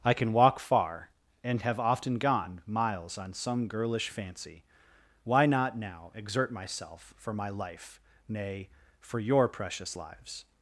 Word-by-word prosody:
I 120 0 +5
can 115 -4 0
walk 130 +3 +8
far, - - +1 0.3
and 120 -2 -1
have 120 0 -1
often 125 +1 +1
gone 95 -11 +1
miles 105 -5 -2
on 95 0 -10
some 120 +3 -2
girlish 115 +1 -2
fancy; 95 -6 -11 0.6
why 135 +5 +7
not 130 -4 +3
now 85 -6 -10
exert 115 +4 -1
myself 95 -5 -9
for 115 - -8
my 100 -1 -4
life? 100 +1 -10 0.3
nay, 100 -3 -6 0.3
for 120 - -6
your 125 +2 +5
precious - - -7
lives?" - - -12
115 Hz, 145 wpm, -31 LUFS, 100-125 Hz, 0.6 s, walk